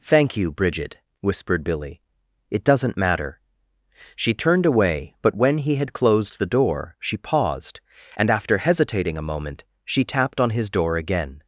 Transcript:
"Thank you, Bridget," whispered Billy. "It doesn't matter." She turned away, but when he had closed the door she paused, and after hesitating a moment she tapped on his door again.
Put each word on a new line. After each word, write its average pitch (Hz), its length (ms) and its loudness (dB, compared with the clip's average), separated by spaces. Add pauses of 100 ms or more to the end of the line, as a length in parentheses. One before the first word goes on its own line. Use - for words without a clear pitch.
"Thank 151 340 2
you, 92 160 0
Bridget," 82 460 -2 (240)
whispered 92 420 -2
Billy. 76 380 -6 (480)
"It 107 140 -4
doesn't 135 340 2
matter." 85 420 -2 (760)
She - 180 -2
turned 170 320 2
away, 98 560 2
but - 140 2
when 135 240 2
he 147 160 -2
had 139 180 -4
closed 110 440 2
the 101 80 -2
door 85 540 -2
she - 180 -6
paused, 85 640 -4 (380)
and 107 140 2
after 107 260 2
hesitating 104 600 0
a 78 40 -6
moment 76 420 -6 (220)
she - 180 0
tapped 131 380 -2
on 120 100 2
his 107 180 -2
door 82 280 0
again. 82 400 -4 (100)